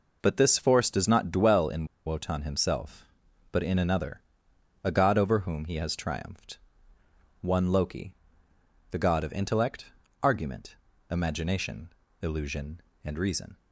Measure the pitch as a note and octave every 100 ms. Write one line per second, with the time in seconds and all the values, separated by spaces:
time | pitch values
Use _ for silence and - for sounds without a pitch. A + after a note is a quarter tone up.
0 | _ _ G2 - C3+ - - B2+ - G2
1 | F#2 A2+ E2+ F#2 A2 G2+ D#2+ D#2+ D#2+ _
2 | - D#2+ - D#2 D2 C#2+ - C#2 - -
3 | - _ _ _ _ F#2 E2 F#2 F2 F#2
4 | D2 - _ _ _ _ _ _ F#2+ E2+
5 | F#2+ G#2 G2 A2 F2+ D#2 D#2+ D#2+ D#2+ -
6 | F2 C2+ - - - - - _ - -
7 | _ _ _ _ F2 F#2 F2+ F#2+ F2+ -
8 | F#2+ _ _ _ _ _ _ _ _ F2+
9 | F2 D#2+ D#2 E2+ G2 A2 A#2 - - _
10 | _ _ C#3 B2 D2 A#1 - - _ _
11 | _ E2+ E2 D2+ D#2+ F#2+ - A1 E2+ _
12 | _ _ E2 D#2 C#2+ D2+ C#2+ E2 _ _
13 | D#2 D2 F#2+ F2 G1+ - _